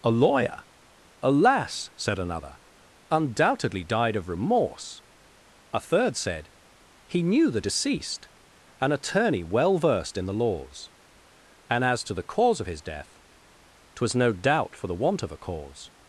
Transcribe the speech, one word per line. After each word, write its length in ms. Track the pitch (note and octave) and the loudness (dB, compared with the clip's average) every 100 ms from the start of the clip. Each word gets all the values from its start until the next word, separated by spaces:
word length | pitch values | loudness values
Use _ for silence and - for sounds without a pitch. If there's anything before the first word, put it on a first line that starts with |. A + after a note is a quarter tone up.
"A 60 | A#2 | 2
lawyer? 540 | A2+ D3+ C#4 - - - - - - - - | 4 4 4 0 -6 -16 -20 -20 -20 -20 -4
Alas!" 680 | C3+ C#3+ A3 C4+ A#2 - - | 2 6 6 4 -2 -8 -12
said 220 | - - F#2+ | -6 -4 -2
another, 400 | F2 E2+ D2 - - - - - - | -4 -6 -10 -20 -20 -20 -20 -20 -2
"Undoubtedly 720 | D#3+ D3+ G#2+ F3 C4+ - F#2+ | 0 0 2 2 2 -2 -4
died 320 | D#2+ A2 A#2 | -2 0 2
of 120 | G#2+ F2 | 0 -4
remorse!" 760 | E2+ C3 A#3+ B2 - - - - - - - - - - | -4 0 2 0 -4 -16 -18 -20 -20 -20 -20 -20 -20 -6
A 60 | A#2 | -6
third 380 | - F3 A#3+ C3+ | 0 2 2 -2
said, 320 | - D#2+ D2+ - - - - - | -6 -6 -10 -20 -20 -20 -20 -20
"He 160 | - F3 | -4 -2
knew 300 | E3+ A#3+ D#4 | 2 4 4
the 100 | A2 | 2
deceased, 640 | G3 - C#4 A3 - - - - - - - - | -2 -2 -2 -2 -4 -10 -12 -20 -20 -20 -20 -4
An 80 | C3+ | -2
attorney 520 | D3 - F#3+ A#3 A2 | 0 0 0 2 0
well 340 | E2 G#2+ E3+ F#3 | 0 2 4 4
versed 400 | D#3 G#2 - G2 | 4 2 -2 -6
in 80 | |
the 80 | F#2 | -4
laws, 560 | G2+ A#2 E2+ C2+ - - - - - - - - - - | 0 0 -2 -8 -18 -20 -20 -20 -20 -20 -20 -20 -20 -2
And 140 | A#2+ | 2
as 200 | B2+ B2 | 2 0
to 100 | - | -2
the 140 | F#2 - | -6 -4
cause 300 | - A#3+ E3 | 2 2 2
of 80 | F#2 | -4
his 140 | D#2+ | -8
death, 400 | E2+ D2+ - - - - - - - - - | -10 -12 -14 -20 -20 -20 -20 -20 -20 -20 -20
'Twas 200 | - A#2+ | -4 -2
no 180 | B2 B2 | 2 2
doubt 420 | F#2+ C3 D3+ - | 2 2 2 -2
for 140 | - F#2 | -8 -6
the 60 | |
want 280 | F2+ C#3+ G3 | -2 -2 -2
of 100 | F2 | -6
a 60 | D#2 | -8
cause." 520 | - E2 C#2 C#2 - _ | -8 -8 -10 -16 -20 _